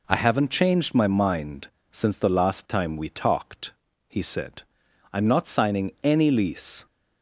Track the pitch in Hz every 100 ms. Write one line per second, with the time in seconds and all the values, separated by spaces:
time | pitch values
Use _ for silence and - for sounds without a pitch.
0 | - 98 117 117 139 - 185 180 151 127
1 | 101 98 98 85 73 69 - _ _ -
2 | 110 - 98 92 92 - - 104 85 78
3 | 78 - 120 76 - - - _ _ _
4 | _ 107 - - - - _ _ _ _
5 | _ 101 107 143 - - 107 101 95 -
6 | 143 151 151 123 92 - - - - _
7 | _ _